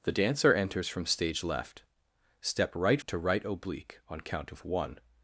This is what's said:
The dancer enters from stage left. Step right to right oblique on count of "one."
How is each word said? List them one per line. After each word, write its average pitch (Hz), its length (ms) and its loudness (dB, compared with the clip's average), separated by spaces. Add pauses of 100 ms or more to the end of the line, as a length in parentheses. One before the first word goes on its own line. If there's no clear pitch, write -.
The - 80 2
dancer 139 400 4
enters 95 360 2
from 87 180 -6
stage 82 380 -2
left. 76 400 -6 (580)
Step - 340 -2
right 98 320 4
to - 100 -4
right 90 260 0
oblique 95 560 -6 (100)
on 80 120 -8
count 78 300 -6
of - 120 -16
"one." 82 360 -2 (240)